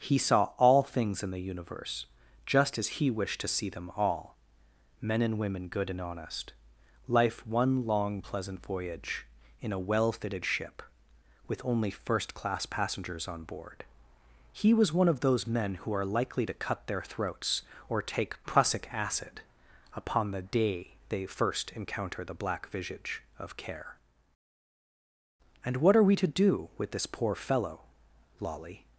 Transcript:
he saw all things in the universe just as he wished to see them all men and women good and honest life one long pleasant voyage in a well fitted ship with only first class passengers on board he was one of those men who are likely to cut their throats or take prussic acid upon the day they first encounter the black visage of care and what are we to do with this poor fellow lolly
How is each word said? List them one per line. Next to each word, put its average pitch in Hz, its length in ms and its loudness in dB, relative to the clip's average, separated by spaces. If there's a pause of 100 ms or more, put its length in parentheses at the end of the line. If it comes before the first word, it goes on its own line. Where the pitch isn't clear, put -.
he 139 140 2
saw 110 400 4
all 131 240 8
things 110 400 -2
in 95 80 -4
the 92 180 -6
universe 87 600 -8 (400)
just 139 320 2
as - 200 -4
he 139 120 2
wished 107 300 -2
to - 60 -4
see 98 220 -2
them 90 260 -10
all 90 400 0 (640)
men 113 220 0
and 113 160 2
women 95 300 -2
good 95 240 -2
and 90 100 -4
honest 87 520 -8 (540)
life 120 380 4
one 123 400 2
long 104 380 0
pleasant 95 440 -6
voyage 90 640 -6 (340)
in 110 120 -4
a 95 120 -2
well 110 280 4
fitted 95 320 -6
ship - 380 -6 (680)
with 117 160 -2
only 117 260 2
first - 420 -2
class 98 320 -4
passengers 92 640 -4
on 85 160 -8
board 80 400 -12 (720)
he 220 200 4
was 214 200 6
one 175 160 6
of 143 100 2
those 127 300 4
men 107 260 0
who 107 180 -4
are 98 220 0
likely 123 300 0
to - 180 -6
cut - 240 -4
their 98 160 -2
throats - 600 -4 (260)
or 107 140 0
take - 420 -4
prussic - 480 2
acid - 480 -6 (540)
upon - 360 0
the 98 120 -4
day 98 560 0 (100)
they 98 160 -2
first - 460 -2
encounter - 520 -6
the 87 200 -8
black 92 260 -4
visage - 540 -8 (160)
of - 180 -10
care - 400 -10 (1700)
and 127 140 -2
what 180 180 6
are 220 80 8
we 196 120 8
to 190 120 2
do 156 500 4
with 104 140 -2
this - 160 -4
poor 107 260 0
fellow 90 520 0 (560)
lolly 82 460 -8 (120)